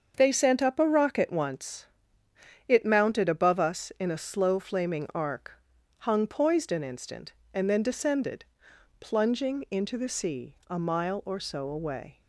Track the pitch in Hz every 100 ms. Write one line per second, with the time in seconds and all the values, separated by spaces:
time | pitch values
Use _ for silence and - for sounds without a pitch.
0 | _ - 269 262 262 254 262 262 311 302
1 | 285 - - 170 143 135 - - - _
2 | _ _ _ _ - - - 240 214 214
3 | 214 226 175 160 180 180 160 180 - -
4 | 185 160 - 202 185 190 - 190 175 156
5 | 147 170 151 131 - - _ _ _ _
6 | - 214 214 - 302 339 - 170 135 123
7 | - 117 - _ _ 190 190 208 220 254
8 | 302 285 208 120 - _ - - _ _
9 | - 214 220 240 262 277 - 196 196 240
10 | 254 - 180 131 120 _ _ 180 170 165
11 | 175 202 - 190 - 147 139 151 160 131
12 | - _